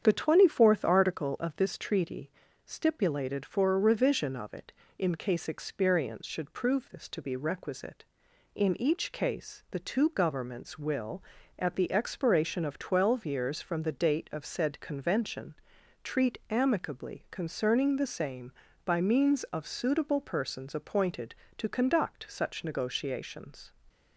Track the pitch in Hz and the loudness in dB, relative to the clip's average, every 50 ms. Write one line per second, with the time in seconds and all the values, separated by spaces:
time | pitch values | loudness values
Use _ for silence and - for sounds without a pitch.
0 | _ 214 208 - - - 311 359 403 320 - - 233 214 214 - - - 180 190 | _ 4 2 4 2 4 8 8 8 6 8 6 6 6 6 4 2 4 4 6
1 | 190 185 175 - 160 139 139 - - 165 - - 190 190 - - - - 214 196 | 4 4 0 -2 -4 -4 -2 -2 -4 -6 0 -2 -2 -2 -2 -10 -4 0 0 0
2 | 170 - 120 120 135 - _ _ _ _ _ _ _ - - - - 320 311 - | 0 -2 -6 -10 -12 -14 _ _ _ _ _ _ _ -18 -10 0 0 0 0 2
3 | 214 170 143 147 135 131 135 139 139 - - 196 190 190 185 190 196 220 226 202 | 0 0 0 0 -2 -2 -4 -6 -8 -4 0 2 2 4 4 4 4 4 4 4
4 | 247 277 277 - - 131 135 123 107 - - - - - _ _ - _ _ - | 4 2 2 2 -2 -4 -4 -6 -8 -8 -10 -14 -14 -16 _ _ -20 _ _ -2
5 | 190 180 170 - - 208 180 170 - - 151 - - - - - 190 185 185 170 | 0 0 0 0 0 0 0 0 -2 -6 -8 -8 -10 -14 -4 0 2 2 2 2
6 | 139 110 113 - - - - - 147 - _ - - 247 269 269 - - - - | 0 -2 -6 -10 -10 -8 -8 -8 -8 -8 _ -2 0 0 0 0 -2 -6 -18 -18
7 | - - - - 135 135 127 127 143 156 185 185 - - 131 - - - - _ | -14 -12 -12 -8 -6 -4 -4 -2 -2 -4 -4 -4 -6 -8 -8 -8 -10 -14 -14 _
8 | - _ _ _ _ _ _ _ _ _ _ - 208 190 180 - 233 277 349 - | -20 _ _ _ _ _ _ _ _ _ _ 0 2 2 2 2 2 0 2 0
9 | - - - - 185 139 113 120 - - - - _ _ - 180 - - - 262 | -2 -8 -4 -2 -2 -2 -2 -4 -10 -14 -18 -20 _ _ -8 -8 -6 -2 2 2
10 | 294 320 - - 180 160 139 135 123 123 123 123 - - - - 147 151 147 127 | 2 2 4 2 0 0 0 -2 -6 -6 -8 -10 -12 -12 -12 -6 -2 -2 -2 -2
11 | 107 107 127 190 - - - - - _ _ - 185 180 - - 185 - - 202 | -2 -6 -8 -10 -12 -20 -20 -20 -20 _ _ -4 -4 -2 0 0 0 2 0 -2
12 | 233 - - - - 247 196 156 165 - - 185 160 151 - - - - 190 180 | -2 -2 -6 0 2 4 4 4 2 0 -2 -2 -2 -2 -4 -6 -4 0 2 4
13 | 190 214 254 233 - 160 139 131 123 131 156 - - - 180 160 156 160 139 _ | 4 4 2 0 -2 -2 -2 0 0 -2 -2 -6 -6 -4 -4 -2 -2 -2 0 _
14 | 175 160 147 156 - - - 151 - - - - 165 147 143 - - - 151 139 | 2 2 2 2 -2 -6 -10 -10 -10 -8 -2 -2 -2 -2 -2 -6 -8 -8 -8 -4
15 | 135 170 190 233 220 - - - 117 139 151 - _ - - - _ _ _ _ | 0 0 0 0 0 -4 -8 -10 -10 -12 -16 -20 _ -20 -20 -20 _ _ _ _
16 | _ - - 262 262 247 - - - _ 214 233 269 269 240 180 - - 139 - | _ -2 0 2 2 2 0 -4 -8 _ 0 2 2 2 2 0 -2 -6 -10 -8
17 | - 127 - - - _ - - 175 165 - - 220 214 226 254 277 277 277 269 | -8 -10 -10 -12 -14 _ -8 -6 -6 -6 -4 0 2 4 4 4 4 2 2 0
18 | 285 - - - 160 139 131 127 123 127 - - - _ _ _ _ - 170 175 | -2 -4 -2 -4 -4 -4 -4 -10 -12 -14 -16 -20 -20 _ _ _ _ 0 0 2
19 | 180 196 233 269 285 285 285 254 - - - 160 - - - - - 247 285 330 | 2 4 4 4 4 4 2 0 -2 -6 -6 -6 -6 -6 -8 -4 -2 0 0 0
20 | 294 - 285 285 285 - - 151 135 - - 131 135 131 - 156 - - - 202 | 0 0 -2 -2 -2 -2 -4 -4 -2 -4 -6 -10 -10 -8 -8 -8 -8 -2 0 0
21 | 190 180 - - 117 120 - - - - - - - 208 - - 247 262 330 330 | 0 0 -2 -6 -10 -10 -12 -20 -20 -20 -8 -6 -6 -4 0 0 0 2 2 2
22 | - - _ _ - - - - 170 - - - - 165 139 143 127 127 - - | 0 -2 _ _ -18 -16 -4 -4 -4 -4 -4 -6 -6 -4 -2 -2 -4 -2 -4 -4
23 | - 139 127 120 - - - - - 143 - - - - - _ _ - _ _ | -4 -4 -6 -6 -8 -10 -12 -12 -14 -14 -16 -18 -20 -20 -20 _ _ -20 _ _
24 | _ _ _ | _ _ _